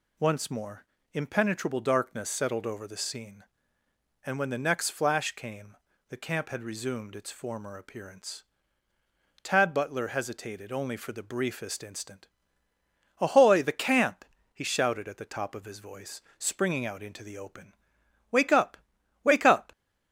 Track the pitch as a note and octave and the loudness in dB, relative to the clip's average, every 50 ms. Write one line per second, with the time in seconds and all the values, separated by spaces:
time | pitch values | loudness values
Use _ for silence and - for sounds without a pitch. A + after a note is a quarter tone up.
0 | _ _ _ _ D3+ D#3+ D#3 C#3 - - C3 A2+ G#2 G2+ G#2 - _ _ _ _ | _ _ _ _ 2 2 2 0 -4 -6 -6 -8 -8 -10 -14 -18 _ _ _ _
1 | _ _ - D#3 D3 - - G#3 G#3+ G#3 F#3 - - D3+ C3 B2 A2+ C3+ C3 C3 | _ _ -6 -6 -6 0 2 2 2 2 0 -2 -2 -2 -2 0 2 4 4 4
2 | B2+ _ _ A#2 G2+ - - - C#3 B2+ A#2+ A2+ G#2 A#2 G#2+ G#2 G#2+ G#2 G#2+ G#2 | 2 _ _ -8 -8 -6 -4 -2 -2 -2 -2 -2 -4 -6 -8 -8 -10 -12 -8 -8
3 | - - - A#2+ A2+ G#2 G2+ G2+ - _ _ _ _ _ _ _ _ _ _ _ | -6 -6 -6 -10 -12 -14 -18 -20 -20 _ _ _ _ _ _ _ _ _ _ _
4 | _ _ _ _ _ C#3+ C3 C#3 C#3+ C3 B2+ A#2+ C3+ D#3+ E3+ - - - - - | _ _ _ _ _ -8 -4 -4 -4 -4 -4 -2 0 0 0 0 -2 -6 -2 0
5 | D3+ D3 D3+ D#3 - - - - - A#2 G#2+ G2+ G#2 G#2 G#2 _ _ _ _ _ | 2 2 2 2 -2 -4 -8 -8 -12 -12 -12 -14 -18 -20 -20 _ _ _ _ _
6 | _ _ B2+ B2 - - E3 D#3+ D3+ - C3+ B2 A2+ A#2 A2 A2 A#2 C3 B2+ A2+ | _ _ -16 -14 -6 -4 -4 -4 -4 -4 -8 -8 -6 -8 -8 -6 -4 -4 -4 -4
7 | G#2+ G2+ G2 G#2 - - - - - A#2+ A2+ A2 G#2 G2+ G2 G2 F#2+ - - A#2 | -8 -10 -14 -14 -14 -14 -14 -10 -8 -8 -8 -8 -10 -12 -14 -14 -16 -16 -16 -14
8 | G2 F#2+ F#2+ F#2+ - - - - _ _ _ _ _ _ _ _ _ _ _ _ | -14 -14 -18 -16 -14 -14 -14 -14 _ _ _ _ _ _ _ _ _ _ _ _
9 | _ _ _ _ _ _ _ _ _ - F#3 F#3+ G3 F3+ C#3+ C#3+ C#3+ D3+ C#3+ B2+ | _ _ _ _ _ _ _ _ _ 2 4 4 4 4 2 0 0 0 -2 -4
10 | A#2 A2 - C#3 A#2+ A#2+ A2+ - - A#2+ G#2 F#2+ G2 G#2 B2+ C3+ C#3 B2+ A#2 G#2+ | -4 -2 -2 -4 -4 -4 -8 -10 -10 -12 -12 -12 -10 -6 -6 -4 -4 -4 -6 -6
11 | - - A2+ A2+ G#2 G2+ B2 A#2+ B2+ B2 A2 - A2+ G2 - - - G#2 G2 - | -8 -10 -10 -10 -10 -8 -4 -2 -2 -2 -4 -6 -10 -10 -10 -10 -10 -12 -12 -12
12 | - - G2 G2 - _ _ _ _ _ _ _ _ _ _ _ _ _ _ _ | -12 -12 -14 -20 -20 _ _ _ _ _ _ _ _ _ _ _ _ _ _ _
13 | _ _ _ _ F3+ D#3+ - C4 C4 A3 G3 E3+ C3+ D3+ - - - - C4 B3+ | _ _ _ _ -2 6 8 10 10 10 8 6 4 0 -2 -2 0 2 4 4
14 | G#3 A#2+ G2 _ - _ _ _ _ _ _ - C3+ - - - C3 B2 A#2 G#2+ | 4 2 -2 _ -20 _ _ _ _ _ _ -8 -6 -2 2 2 2 2 2 -2
15 | G2+ G2+ G2+ - A2 _ - A2+ G#2 G2+ - G#2+ G2 G#2 G2+ G#2 G2+ G2 G2 G2 | -6 -12 -12 -12 -12 _ -6 -6 -6 -6 -8 -12 -12 -12 -14 -14 -14 -14 -14 -14
16 | G2+ - - - _ _ _ _ - - - - G3 F#3+ D#3+ C3+ B2 A2 G2 F#2+ | -14 -14 -16 -16 _ _ _ _ -6 -6 -2 0 0 0 0 -2 -2 -4 -6 -8
17 | G#2 G#2 G#2 - A2 G#2 G2+ G2 G2 G2 _ - - - _ _ _ _ _ _ | -10 -12 -12 -14 -14 -12 -12 -12 -12 -12 _ -20 -20 -20 _ _ _ _ _ _
18 | _ _ _ _ _ _ - B3+ C#4 - D4+ B3+ - - - _ _ _ _ _ | _ _ _ _ _ _ 2 2 6 6 6 6 6 2 -6 _ _ _ _ _
19 | _ _ _ _ _ C#4 C#4+ - - - D3 - - - _ _ _ _ _ _ | _ _ _ _ _ 4 4 8 8 6 6 6 2 -14 _ _ _ _ _ _
20 | _ _ | _ _